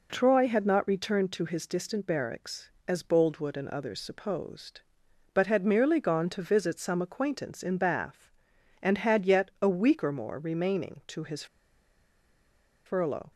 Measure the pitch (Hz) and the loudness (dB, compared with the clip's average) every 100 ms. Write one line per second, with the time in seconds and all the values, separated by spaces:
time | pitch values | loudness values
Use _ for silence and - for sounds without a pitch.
0 | _ - 254 262 254 220 202 196 202 196 | _ 2 4 6 4 2 4 2 2 -2
1 | - 202 190 - 165 165 - 180 - 214 | 0 0 0 -2 -4 -4 -4 -6 -4 -6
2 | 196 156 117 - - - - _ - 175 | -2 -2 -2 -6 -12 -14 -14 _ -6 -6
3 | - 165 165 151 147 143 139 143 139 95 | 2 4 4 2 -6 -6 -6 -6 -8 -10
4 | - - 214 170 - - - - _ _ | -12 -8 -6 -4 -6 -14 -18 -20 _ _
5 | _ _ _ 190 190 214 190 208 277 320 | _ _ _ 0 2 2 4 4 4 2
6 | 190 160 175 - 170 208 175 165 - 180 | 2 0 0 -4 0 2 2 -4 -4 -2
7 | 180 - 285 269 - - 180 185 185 139 | -4 -4 -4 -4 -10 -8 -4 0 0 0
8 | 76 - _ _ _ _ _ _ 185 196 | -4 -12 _ _ _ _ _ _ -2 0
9 | 220 220 185 190 190 _ 202 175 240 320 | 2 2 4 4 2 _ 0 2 2 2
10 | 147 143 107 131 165 165 185 196 135 143 | 0 -4 -6 -8 -6 -2 0 -2 -4 -12
11 | - - 156 151 - _ _ _ _ _ | -12 -12 -8 -10 -12 _ _ _ _ _
12 | _ _ _ _ _ _ _ _ _ 185 | _ _ _ _ _ _ _ _ _ -2
13 | 160 104 - | -2 -4 -8